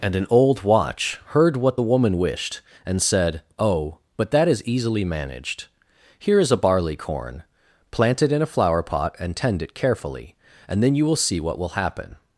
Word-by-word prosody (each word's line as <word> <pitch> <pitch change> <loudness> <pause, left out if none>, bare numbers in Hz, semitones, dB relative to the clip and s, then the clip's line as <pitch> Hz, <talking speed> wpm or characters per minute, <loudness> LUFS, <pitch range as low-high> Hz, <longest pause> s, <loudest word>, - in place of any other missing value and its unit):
And 100 -2 -2
an 95 +1 -1
old 125 -2 +5
watch 110 +2 +1
heard 155 +1 +4
what 130 0 +1
the 125 - -1
woman 115 -6 +2
wished, 90 - -3 0.3
and 95 0 -2
said, 85 -5 +2 0.2
"Oh, 80 -7 -1 0.2
but 110 - -2
that 150 +3 +4
is 160 - +2
easily 115 -4 -1
managed. 70 -7 -7 0.5
Here 205 0 +3
is 160 -10 +3
a - - +6
barley 95 -6 +1
corn. 65 -5 -9 0.5
Plant 120 +5 +1
it 150 - +4
in 150 +1 +1
a 155 - +1
flower 85 - +1
pot - - -4
and 85 -1 -7
tend - - -2
it - - -9
carefully, 65 -1 -4 0.3
and 100 +5 -1
then 135 +3 +4
you 150 +1 +2
will 160 0 +2
see 90 -10 +1
what 80 +2 -5
will 90 -1 -5
happen." - - -5
105 Hz, 195 wpm, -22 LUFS, 85-130 Hz, 0.5 s, a